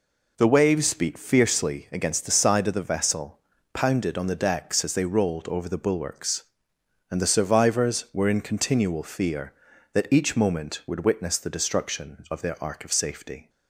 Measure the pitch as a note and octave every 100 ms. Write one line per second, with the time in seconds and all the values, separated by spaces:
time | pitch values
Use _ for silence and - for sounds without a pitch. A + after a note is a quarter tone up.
0 | _ _ _ _ A#2 C#3 D3+ D3+ D3 -
1 | E2 - - C3 A#2 - D#2 C#2+ - F#2
2 | E2+ D#2+ - - A2 G#2 G2+ G2 E2 D#2+
3 | - E2 D2 _ _ _ _ - C3 C3
4 | G2 F2+ F#2 F2 G2+ E2+ - - D#2+ -
5 | F#2 G#2 F#2 E2 - F2 F2 F2 G2+ F2+
6 | C#2+ - - - _ _ _ _ _ _
7 | _ F#2 F2+ - G2 A2 A#2 A#2 A#2+ A2+
8 | - F#2 G2+ G#2 - G#2+ - B2+ F#2+ D#2+
9 | - - F2+ D2 C#2+ _ _ _ _ G#2
10 | - C#3 - A#2 G#2 E2 D2 - - F2
11 | G2+ - F2 - F2 E2 - F#2 - -
12 | D2 C#2+ - D#2 F2 - D2+ - - -
13 | D2+ - - C2+ _ _